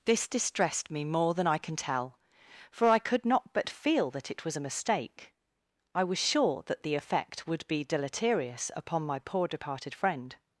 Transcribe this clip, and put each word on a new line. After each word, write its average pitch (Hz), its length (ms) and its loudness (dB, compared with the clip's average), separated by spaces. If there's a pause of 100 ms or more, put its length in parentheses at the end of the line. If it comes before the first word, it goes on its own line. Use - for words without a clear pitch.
This 226 220 2
distressed - 600 0
me 147 160 -4
more 165 280 2
than 175 140 2
I 156 100 4
can 160 180 -6
tell, 131 420 -4 (540)
for 233 180 4
I 220 100 8
could - 260 0
not - 280 2
but - 160 -2
feel 285 420 0
that 139 200 -8
it - 120 -8
was 160 140 -4
a 147 40 -2
mistake. - 720 -4 (600)
I 185 100 2
was 180 140 0
sure 220 500 2
that - 160 -4
the 151 120 0
effect - 520 -2
would 165 200 -4
be 151 160 0
deleterious 139 920 0
upon 160 300 -2
my 143 140 -2
poor 180 280 -2
departed 143 460 -8
friend. 135 420 -2 (240)